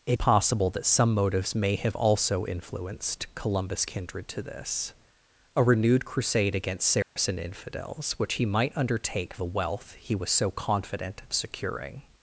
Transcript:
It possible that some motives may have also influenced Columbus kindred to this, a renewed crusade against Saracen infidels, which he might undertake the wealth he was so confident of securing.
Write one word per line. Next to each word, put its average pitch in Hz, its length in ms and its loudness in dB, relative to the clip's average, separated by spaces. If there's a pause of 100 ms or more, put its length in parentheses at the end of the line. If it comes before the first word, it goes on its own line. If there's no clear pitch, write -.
It 123 140 2
possible 104 580 4
that - 160 -4
some 117 280 4
motives 98 400 2
may 101 220 2
have - 180 -2
also 107 500 2
influenced - 920 -6
Columbus 95 480 0
kindred - 460 -6
to - 120 -6
this, - 540 -8 (600)
a 135 80 4
renewed 120 400 6
crusade 104 520 0
against 95 340 -2
Saracen - 480 0
infidels, - 760 -8
which - 220 -2
he 123 120 2
might 104 280 2
undertake 113 600 -2
the 92 100 -2
wealth 90 540 -4
he - 160 -2
was 95 160 -2
so - 180 4
confident 98 720 -2
of - 120 -8
securing. - 680 -6 (200)